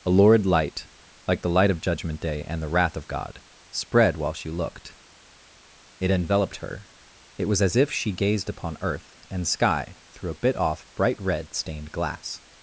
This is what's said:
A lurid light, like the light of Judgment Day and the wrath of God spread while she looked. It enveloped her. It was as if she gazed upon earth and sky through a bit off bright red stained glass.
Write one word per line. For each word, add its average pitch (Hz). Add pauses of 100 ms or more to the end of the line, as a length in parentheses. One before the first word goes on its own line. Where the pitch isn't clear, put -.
A 92
lurid 101
light, 82 (400)
like 92
the 90
light 92
of 87
Judgment 80
Day 76
and 80
the 78
wrath 85
of 76
God 55 (300)
spread 101
while 76
she -
looked. - (1040)
It 92
enveloped 92
her. - (480)
It 92
was 98
as 95
if 139
she -
gazed 101
upon 82
earth 85 (120)
and 90
sky 82 (160)
through 87
a 80
bit 127
off 80
bright 104
red 87
stained 76
glass. - (220)